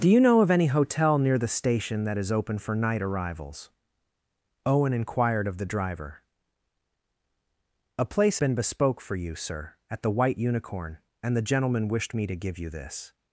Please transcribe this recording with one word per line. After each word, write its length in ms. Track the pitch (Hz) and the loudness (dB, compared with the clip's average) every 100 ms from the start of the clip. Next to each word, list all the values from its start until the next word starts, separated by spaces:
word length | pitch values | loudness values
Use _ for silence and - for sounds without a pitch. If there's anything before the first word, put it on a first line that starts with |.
'Do 80 | 170 | 6
you 100 | 233 | 8
know 220 | 254 233 | 8 6
of 80 | 185 | 6
any 160 | 180 | 4
hotel 540 | 160 147 143 - 156 147 | 4 2 0 2 2 4
near 180 | 135 131 | 2 2
the 100 | 113 | 0
station 580 | - 127 117 - 107 | -2 0 0 -2 -4
that 120 | 107 101 | -2 -2
is 140 | 95 | 0
open 260 | 110 104 104 | -2 -2 -6
for 160 | - | -2
night 300 | 110 113 110 | -2 0 -2
arrivals?' 680 | 98 95 87 80 71 73 - _ _ _ _ _ _ _ _ _ | -2 -2 -4 -6 -10 -12 -18 _ _ _ _ _ _ _ _ _
Owen 280 | 135 139 139 | 0 2 2
inquired 540 | 120 110 - 120 110 101 | 0 -2 0 2 2 -2
of 120 | 90 | -4
the 60 | |
driver. 580 | 95 104 92 82 73 - _ _ _ _ _ _ _ _ _ _ _ _ _ _ _ _ _ - | -4 -2 -4 -6 -10 -14 _ _ _ _ _ _ _ _ _ _ _ _ _ _ _ _ _ -6
'A 60 | |
place 340 | 123 - 208 - | -2 2 2 2
been 200 | 139 117 | 0 0
bespoke 440 | - - 139 123 | -2 0 0 0
for 140 | - | -6
you, 220 | 95 85 80 | -6 -6 -8
sir, 400 | - 78 76 _ _ | -8 -10 -10 _ _
at 120 | 110 | -4
the 80 | 110 | -2
White 280 | 104 131 101 | 2 0 0
Unicorn 640 | 120 120 - 95 80 80 _ _ | -2 -2 -4 -8 -8 -12 _ _
and 140 | 120 120 | -2 -2
the 60 | |
gentleman 460 | 107 135 131 120 107 | 0 0 0 0 0
wished 260 | 113 - | -2 -4
me 120 | 113 101 | -4 -4
to 80 | |
give 240 | 90 98 85 | -4 -6 -6
you 120 | 82 | -8
this. 440 | 78 67 - - _ _ | -8 -12 -14 -16 _ _